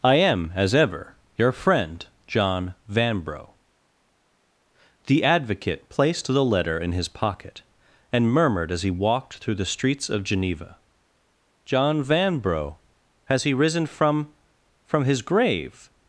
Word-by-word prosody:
"I 130 +1 +7
am, 90 - +3
as 95 0 +1
ever, - - +2 0.2
your 120 +3 +4
friend, 125 - 0 0.2
"John 90 -2 -1
Vanbrugh." 110 -4 -2 1.5
The 140 +4 +3
Advocate 130 - 0
placed 155 +4 0
the 135 0 +2
letter 85 -9 +1
in 85 +1 -4
his 90 -1 -3
pocket, - - -6 0.5
and 120 -1 +2
murmured 115 - +2
as 90 +2 -3
he 95 - 0
walked 110 +8 -1
through 110 - -4
the 100 - -4
streets 135 +9 -1
of 105 -2 -3
Geneva: 95 -4 -4 0.9
"John 145 +3 +2
Vanbrugh! 130 - 0 0.5
Has 130 -1 +1
he 145 -2 +2
risen 160 +4 +2
from 150 0 0 0.5
from 155 -3 0
his 135 -2 +1
grave? - - -1
120 Hz, 130 wpm, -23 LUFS, 95-145 Hz, 1.5 s, I